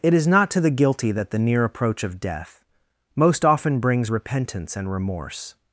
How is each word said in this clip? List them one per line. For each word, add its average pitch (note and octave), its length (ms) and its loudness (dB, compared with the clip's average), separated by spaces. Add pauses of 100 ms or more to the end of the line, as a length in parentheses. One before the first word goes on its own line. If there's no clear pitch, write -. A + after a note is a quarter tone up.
It E3 120 4
is D#3 120 2
not G3 240 4
to F#3 100 0
the D#3+ 100 2
guilty C3 400 2
that G2+ 180 -4
the G#2+ 80 -4
near A#2 260 2
approach A2+ 400 -2
of F#2 160 -8
death E2 440 -8 (520)
most D#3+ 300 2
often D3+ 340 2
brings B2 320 0
repentance A2+ 680 -6
and F#2+ 160 -6
remorse. F#2+ 640 -8 (160)